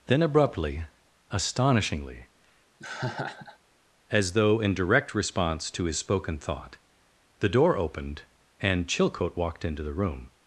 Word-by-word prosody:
Then 130 +6 +5
abruptly, 95 - +2 0.4
astonishingly, 80 - +1 1.9
as 100 -4 +2
though 110 +1 +4
in 100 -2 +2
direct 90 -1 +3
response 80 -2 -1
to 95 - -4
his 80 - -1
spoken 95 -6 -2
thought, - - -8 0.6
the - - +3
door - - +5
opened 70 +1 -6 0.4
and 90 -3 +1
Chilcote 85 - 0
walked 85 -1 -4
into 80 -2 -4
the 75 -1 -7
room. 80 -12 -4
90 Hz, 120 wpm, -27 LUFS, 80-105 Hz, 1.9 s, Then